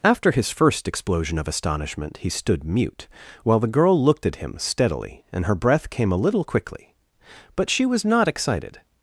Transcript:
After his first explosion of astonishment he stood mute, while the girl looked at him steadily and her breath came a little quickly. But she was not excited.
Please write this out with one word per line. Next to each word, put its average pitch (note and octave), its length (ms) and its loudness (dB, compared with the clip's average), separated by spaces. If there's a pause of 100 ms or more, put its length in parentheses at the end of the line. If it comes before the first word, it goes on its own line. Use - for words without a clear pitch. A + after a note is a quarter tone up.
After G#3 280 4
his A#2 180 0
first - 380 2
explosion E2 500 -2
of D2+ 100 -2
astonishment D2+ 680 -4
he - 120 -4
stood E2+ 340 -2
mute, F2 440 -2 (360)
while A2 160 4
the A#2 80 0
girl D#3 340 4
looked C#3+ 240 2
at E2 120 0
him C2+ 200 -8
steadily C#2 760 -2
and F2+ 120 -2
her G#2 120 0
breath B2+ 340 0
came G2+ 220 0
a F2+ 40 0
little F3+ 280 0
quickly. - 500 -6 (640)
But F#3+ 120 -2
she - 160 0
was B3 200 0
not G#3+ 240 2
excited. - 500 -4 (240)